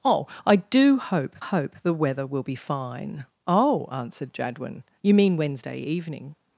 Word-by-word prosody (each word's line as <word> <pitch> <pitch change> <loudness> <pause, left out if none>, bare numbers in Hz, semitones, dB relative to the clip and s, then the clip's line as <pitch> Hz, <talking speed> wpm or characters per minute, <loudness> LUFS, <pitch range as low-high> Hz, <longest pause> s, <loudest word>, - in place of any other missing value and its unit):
Oh, - - +3 0.2
I 205 - +9
do 260 +8 +5
hope 180 - -3
hope 180 -9 -3
the 175 - +1
weather 140 -4 -1
will 135 -1 -5
be 135 -1 -6
fine." 130 0 -8 0.2
"Oh," 215 +10 +3
answered 130 +2 -9
Jadwin, 125 +1 -8 0.2
"you 205 +1 +5
mean 200 -3 +6
Wednesday 145 -6 -4
evening. 155 -2 -7
155 Hz, 155 wpm, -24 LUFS, 135-195 Hz, 0.2 s, I